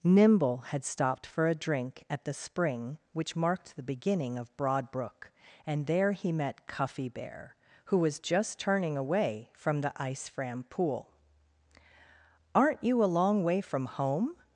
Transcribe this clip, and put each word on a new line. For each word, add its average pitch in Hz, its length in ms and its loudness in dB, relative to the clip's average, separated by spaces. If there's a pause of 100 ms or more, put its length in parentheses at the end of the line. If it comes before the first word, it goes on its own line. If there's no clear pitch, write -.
Nimble 180 640 6
had 139 160 -4
stopped - 440 -2
for 160 200 0
a 165 80 2
drink 135 540 -4
at 147 160 -6
the 143 80 -4
spring 135 640 -4 (160)
which 160 220 -6
marked 170 400 -2
the 143 80 -12
beginning 131 560 -4
of 120 180 -12
Broad 135 340 0
Brook - 400 -8 (340)
and 151 200 -2
there 185 260 2
he 190 200 -2
met 147 360 -4
Cuffy 131 420 -4
Bear, - 460 -12 (300)
who 196 120 2
was 160 220 2
just - 400 -2
turning 185 380 0
away 135 560 -2
from 147 280 0
the 143 140 -2
ice 131 320 -6
fram 127 360 -8
pool. 135 460 -2 (1500)
"Aren't 269 280 4
you 240 200 2
a - 20 6
long 190 380 2
way 175 180 2
from 135 240 -4
home?" 147 500 -2 (200)